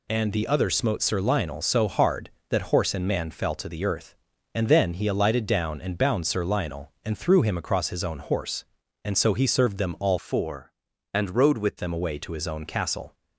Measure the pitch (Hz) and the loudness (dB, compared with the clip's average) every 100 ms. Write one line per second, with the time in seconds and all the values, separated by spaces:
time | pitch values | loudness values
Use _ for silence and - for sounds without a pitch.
0 | _ 110 107 107 107 147 101 - 113 107 | _ -2 0 0 0 2 2 0 0 0
1 | - 101 101 143 82 73 - 120 107 - | 0 0 2 0 0 -4 -2 0 2 4
2 | 110 71 76 _ _ 107 - 139 101 95 | 2 2 -10 _ _ -2 2 2 2 -2
3 | 92 92 82 - 87 78 82 82 95 80 | 0 0 -2 -4 -4 -2 -6 -2 -2 -2
4 | - _ _ _ _ 117 113 156 92 85 | -8 _ _ _ _ -2 4 4 4 0
5 | 104 98 104 120 107 98 80 76 90 90 | -2 2 2 2 0 0 0 -4 -6 0
6 | 139 104 82 95 87 101 80 69 71 _ | 0 0 -2 -2 0 -2 -2 -8 -12 _
7 | 110 107 - 190 110 90 - 95 - 87 | -6 -4 4 4 4 0 0 0 0 -4
8 | 87 80 - 110 - - - _ _ _ | -4 -6 -4 -4 -4 -10 -12 _ _ _
9 | 104 95 113 98 131 - 123 98 92 - | -4 0 2 2 2 2 2 2 -4 0
10 | 98 92 - 123 80 71 - _ _ _ | 0 0 0 -2 -2 -6 -12 _ _ _
11 | _ 104 98 98 147 123 101 - 87 85 | _ -2 0 4 4 4 0 -2 -4 -2
12 | 85 73 - 80 80 78 76 107 92 - | -2 -4 -6 -6 -4 -6 -4 -4 -4 -6
13 | 71 _ _ | -10 _ _